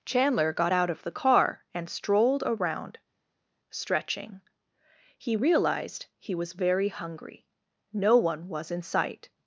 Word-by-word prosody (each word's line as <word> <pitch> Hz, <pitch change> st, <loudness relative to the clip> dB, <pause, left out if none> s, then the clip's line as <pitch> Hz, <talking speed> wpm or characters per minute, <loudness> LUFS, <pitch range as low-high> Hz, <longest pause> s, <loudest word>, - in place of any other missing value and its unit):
Chandler 250 Hz, -, +2 dB
got 170 Hz, +3 st, +1 dB
out 180 Hz, -1 st, +3 dB
of 165 Hz, -, -8 dB
the 170 Hz, -, -5 dB
car 260 Hz, +8 st, +3 dB
and 170 Hz, -1 st, -5 dB
strolled 230 Hz, +10 st, +2 dB
around, 230 Hz, -, -3 dB, 0.7 s
stretching. 195 Hz, -3 st, -3 dB, 0.8 s
He 230 Hz, -4 st, -2 dB
realized 335 Hz, -, +1 dB
he 195 Hz, -, -6 dB
was 170 Hz, 0 st, -4 dB
very 185 Hz, +2 st, +1 dB
hungry. 165 Hz, -5 st, -11 dB, 0.5 s
No 210 Hz, +3 st, +5 dB
one 165 Hz, -6 st, +1 dB
was 155 Hz, -2 st, -7 dB
in 175 Hz, 0 st, -4 dB
sight. -, -, -3 dB
185 Hz, 135 wpm, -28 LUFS, 170-230 Hz, 0.8 s, No